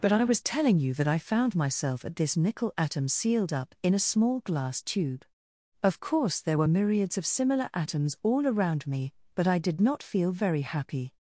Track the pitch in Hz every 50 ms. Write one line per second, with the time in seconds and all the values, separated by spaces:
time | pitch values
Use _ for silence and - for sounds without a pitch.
0 | - 196 208 220 247 240 240 - - - - 294 311 262 196 160 135 131 131 143
1 | 143 147 156 165 - - 220 226 254 247 202 175 147 139 - - - 135 127 123
2 | - - 170 - 165 147 - 165 160 202 - - 240 214 - - 165 147 - 147
3 | 135 135 - - - 226 233 226 202 160 156 135 131 _ - _ - 180 190 196
4 | - - - 220 226 240 254 262 - - 170 143 131 131 131 - - - - 202
5 | 165 135 127 131 - _ _ _ _ _ _ _ _ _ _ _ - 196 - -
6 | - - 311 320 277 180 - - - 170 156 151 156 156 165 190 208 208 214 208
7 | 196 175 - 196 165 - - - 262 262 269 262 254 - - 180 160 - - 147
8 | 147 147 - _ - 220 233 277 285 277 226 208 190 170 160 147 - 143 135 135
9 | 131 135 _ - - - _ - 175 185 180 175 156 185 160 160 202 254 285 -
10 | - - - 196 175 180 180 180 214 185 160 147 143 - - 151 135 - - 131
11 | 127 131 _ _ _ _